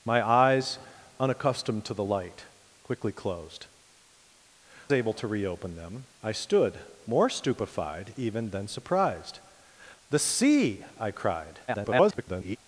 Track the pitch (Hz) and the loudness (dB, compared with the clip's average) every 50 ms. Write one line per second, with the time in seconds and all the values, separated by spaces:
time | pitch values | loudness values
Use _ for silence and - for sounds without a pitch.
0 | _ 117 117 120 104 110 117 123 127 135 135 131 131 - - - - - - - | _ 2 2 2 6 6 8 8 8 8 6 4 2 -2 -8 -10 -12 -18 -20 -20
1 | - - - - 131 135 123 - - 139 123 - - - 113 107 104 - 113 98 | -20 -20 -4 -2 0 0 0 2 0 0 0 0 -4 -4 -4 -4 -4 -6 -4 -4
2 | 101 98 101 98 90 87 - - - - - - _ _ _ _ _ - 123 - | 0 0 0 0 -2 -6 -12 -18 -20 -20 -20 -20 _ _ _ _ _ -8 -8 -4
3 | - 107 95 - - 104 90 85 80 78 - - - - - _ _ _ _ _ | -4 -6 -6 -4 -6 -6 -6 -6 -10 -16 -16 -18 -18 -20 -20 _ _ _ _ _
4 | _ _ _ _ _ _ _ _ _ _ _ _ _ - - - - - 143 127 | _ _ _ _ _ _ _ _ _ _ _ _ _ -20 -20 -20 0 2 2 2
5 | 117 110 107 - - 107 107 104 98 95 87 85 - 90 85 82 82 85 101 127 | 2 0 -2 -2 -4 -4 -2 -2 -2 -2 -4 -6 -8 -10 -10 -10 -12 -14 -14 -14
6 | 131 _ _ _ - 110 107 - - - 202 202 139 101 - - - - - - | -16 _ _ _ -6 -6 -4 -4 -2 2 4 4 4 4 0 -6 -18 -18 -20 -16
7 | - 113 120 143 214 254 - - - 139 120 - 107 92 - - 85 76 76 85 | -6 0 2 2 2 2 0 -2 -2 -2 -2 -2 -4 -4 -4 -6 -6 -6 -6 -10
8 | 98 101 - - 127 113 101 113 117 107 92 98 101 104 - - - - 180 190 | -12 -12 -8 -4 -4 -4 -2 -4 -6 -4 -6 -6 -8 -8 -10 -12 -4 -2 0 2
9 | 196 151 95 82 - - - - - - - - - - - - - - - - | 2 0 -2 -6 -12 -16 -18 -18 -20 -20 -20 -20 -20 -20 -20 -20 -20 -20 -20 -20
10 | _ _ 147 151 - - - - 233 285 302 285 233 127 98 98 - - - - | _ _ 0 0 0 0 0 4 4 6 6 6 4 2 0 -4 -12 -18 -10 -6
11 | 113 107 - - - 107 87 82 78 80 78 - - - 117 101 104 117 - 175 | -6 -6 -4 -2 -2 -2 -2 -2 -8 -12 -16 -12 -6 -4 -4 -2 -2 2 4 6
12 | 185 214 - - - - 92 90 92 92 104 - - | 6 4 4 -2 -8 -6 -6 -6 -4 -6 -8 -8 -8